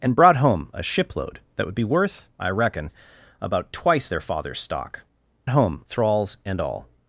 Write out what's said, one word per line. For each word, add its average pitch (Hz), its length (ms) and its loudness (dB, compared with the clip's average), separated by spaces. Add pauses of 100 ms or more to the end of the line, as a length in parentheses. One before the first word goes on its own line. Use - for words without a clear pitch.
And 123 140 0
brought 165 220 8
home 120 360 2
a - 80 -10
shipload - 580 -4 (160)
that 107 100 -2
would 92 100 -8
be 120 80 0
worth, 170 440 -2 (120)
I 92 100 -2
reckon, 95 400 -2 (500)
about 92 320 -4
twice - 380 0
their 85 100 -2
father's 73 400 -6
stock, - 440 -8 (460)
home, 110 360 2
thralls, 107 600 0
and 95 160 -4
all." 65 260 -6 (220)